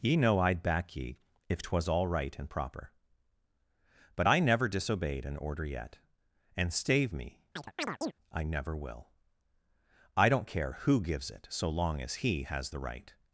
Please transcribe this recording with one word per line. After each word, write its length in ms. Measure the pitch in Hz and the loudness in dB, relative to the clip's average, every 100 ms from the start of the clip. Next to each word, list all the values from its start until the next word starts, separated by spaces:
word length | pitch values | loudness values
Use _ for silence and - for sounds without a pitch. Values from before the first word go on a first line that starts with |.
Ye 160 | 117 160 | 2 4
know 220 | 117 98 | 6 6
I'd 240 | 90 90 | 4 2
back 320 | 87 82 - | 0 -2 -2
ye 240 | - 62 - _ _ _ | -8 -8 -10 _ _ _
if 140 | 87 | -6
'twas 300 | - 87 82 | 0 0 2
all 180 | 82 90 | 0 2
right 320 | 82 69 - | 0 -2 -6
and 100 | 71 | -8
proper; 440 | - 67 - - _ _ _ _ _ _ _ _ _ _ _ - | -6 -6 -8 -16 _ _ _ _ _ _ _ _ _ _ _ -14
but 140 | - 90 | 2 6
I 120 | 156 | 6
never 300 | 151 117 123 | 6 4 4
disobeyed 560 | 98 - 101 78 69 | 0 0 0 0 -2
an 140 | 71 71 | -6 -6
order 260 | 76 73 | -6 -4
yet, 320 | 76 64 58 - _ _ _ _ _ | -4 -6 -10 -16 _ _ _ _ _
and 160 | - 87 | -2 -2
stave 440 | - - 135 131 | -2 2 2 2
me, 260 | 76 60 - _ - - - 269 156 294 - _ | -4 -10 -16 _ -12 -10 -6 -6 -4 -6 -6 _
I 140 | - | -4
never 320 | 78 76 71 80 | -2 -2 -4 -6
will. 320 | 69 57 - _ _ _ _ _ _ _ _ _ _ - | -8 -10 -18 _ _ _ _ _ _ _ _ _ _ 4
I 120 | 110 | 6
don't 180 | 127 - | 4 0
care 280 | 92 69 65 | -4 -4 -2
who 180 | - 135 | 2 2
gives 300 | 82 73 - | 2 -4 -6
it 180 | - - | -14 -12
so 180 | - 85 | -4 -2
long 320 | 80 85 76 | 0 0 -2
as 220 | 62 - | -6 -4
he 220 | 131 78 | -2 -2
has 260 | 65 71 69 | -4 -6 -6
the 100 | 73 | -8
right." 360 | 65 60 - _ _ | -8 -10 -16 _ _